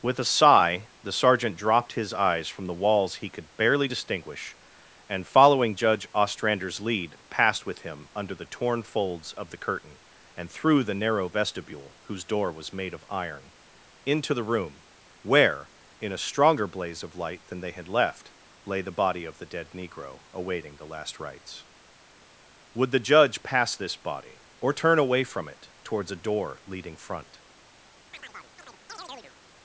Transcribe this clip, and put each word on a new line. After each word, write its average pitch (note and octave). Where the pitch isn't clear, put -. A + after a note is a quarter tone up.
With B2+
a B2
sigh, G2
the G2+
sergeant A#2+
dropped A2
his G#2+
eyes F2+
from -
the F2+
walls G2
he G#2
could -
barely C3+
distinguish, F2
and F#2+
following C3
Judge A2
Ostrander's G2+
lead, G2+
passed A2
with F#2+
him D2
under G2+
the E2+
torn A#2+
folds F#2
of G2
the -
curtain D#2
and F2
through D3
the G2+
narrow G#2
vestibule D#2+
whose F#2+
door G#2
was D#2
made F#2+
of E2+
iron, F2
into C#3+
the A#2+
room, G2
where, G2+
in G2+
a F2+
stronger C#3
blaze E2+
of E2+
light F2
than F#2
they F2
had F2
left, G2
lay F#2+
the F#2
body F2+
of D#2+
the F2
dead E2+
negro D#2+
awaiting F2+
the D2+
last D#2
rites. -
Would B2
the C3
judge C#3
pass B2
this F#2
body, -
or C3+
turn E3
away C3
from E2
it -
towards G2
a F#2
door F#2
leading F2+
front? -